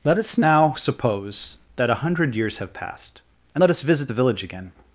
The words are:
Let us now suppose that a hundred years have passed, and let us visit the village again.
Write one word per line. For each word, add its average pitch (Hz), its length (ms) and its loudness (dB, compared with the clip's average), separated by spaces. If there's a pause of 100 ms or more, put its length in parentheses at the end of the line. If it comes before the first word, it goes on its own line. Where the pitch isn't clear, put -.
Let 156 140 4
us 220 180 -2
now 156 420 4
suppose 101 800 -4 (160)
that 120 160 0
a 107 100 0
hundred 160 320 0
years 110 240 -2
have 95 160 -10
passed, - 480 -14 (320)
and 175 100 4
let 180 80 6
us 170 140 0
visit 143 280 0
the 120 60 -6
village 113 300 0
again. 92 280 -12 (220)